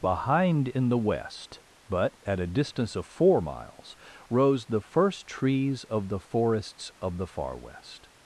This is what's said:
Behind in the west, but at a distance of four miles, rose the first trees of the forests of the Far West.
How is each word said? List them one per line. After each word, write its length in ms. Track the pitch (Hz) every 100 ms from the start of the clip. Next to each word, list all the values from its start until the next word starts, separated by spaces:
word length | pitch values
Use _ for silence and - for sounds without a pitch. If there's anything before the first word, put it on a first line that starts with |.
Behind 640 | 92 90 123 156 185 156 127
in 220 | 135 123
the 80 | 120
west, 640 | 107 73 - - - - - - -
but 280 | 90 110 -
at 160 | - 95
a 80 | 90
distance 480 | 98 147 - 117
of 100 | 98
four 340 | - - 175 151
miles, 560 | 80 60 57 - - - - - -
rose 340 | 120 139 135
the 160 | - 110
first 460 | - 160 196 - -
trees 560 | - 135 135 139 131
of 260 | - 110 98
the 100 | 101
forests 720 | - 117 117 110 - - - -
of 140 | 95 87
the 100 | 90
Far 280 | - 67
West. 540 | 62 60 - - - - -